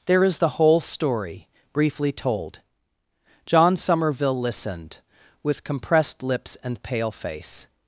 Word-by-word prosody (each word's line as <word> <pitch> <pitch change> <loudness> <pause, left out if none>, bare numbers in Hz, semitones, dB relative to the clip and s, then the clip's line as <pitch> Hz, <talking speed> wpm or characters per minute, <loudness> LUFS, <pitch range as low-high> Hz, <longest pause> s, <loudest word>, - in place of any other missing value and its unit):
There 185 +1 +6
is 190 -3 +2
the 165 -3 +1
whole 160 +1 +6
story, 120 - -3 0.2
briefly 145 -1 0
told." 125 -6 -4 0.8
John 170 +2 +6
Somerville 155 -7 0
listened, 100 -9 -6 0.4
with 145 0 -2
compressed 145 +1 0
lips 130 -1 -3
and 125 -2 -6
pale 115 -3 -3
face. 80 -6 -10
140 Hz, 120 wpm, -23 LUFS, 120-160 Hz, 0.8 s, There